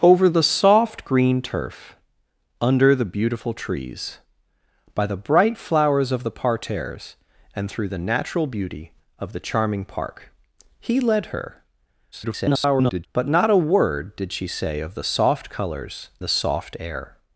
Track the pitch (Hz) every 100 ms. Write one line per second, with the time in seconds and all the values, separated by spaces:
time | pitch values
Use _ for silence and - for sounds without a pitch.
0 | 175 180 185 165 156 - 196 214 233 -
1 | - 131 127 127 - 87 64 - - -
2 | _ _ _ _ _ _ 143 131 135 135
3 | 104 101 113 117 120 113 - 87 64 -
4 | - - _ _ _ _ _ _ _ -
5 | 104 98 - 156 214 226 - 160 151 139
6 | 131 127 123 - 127 117 - 101 62 58
7 | - - _ _ - - 98 - 101 90
8 | 92 120 156 175 151 113 92 78 82 _
9 | _ _ 98 110 - 117 107 101 92 -
10 | - - - _ _ _ _ _ - 247
11 | 240 214 - - - - _ _ _ _
12 | _ - 110 - 104 139 143 135 131 92
13 | - - 131 160 220 196 156 190 104 73
14 | 90 - 92 - 90 - 85 76 78 98
15 | - - 113 147 - - 95 73 58 -
16 | - _ 90 - 85 78 - - 82 71
17 | 64 _ _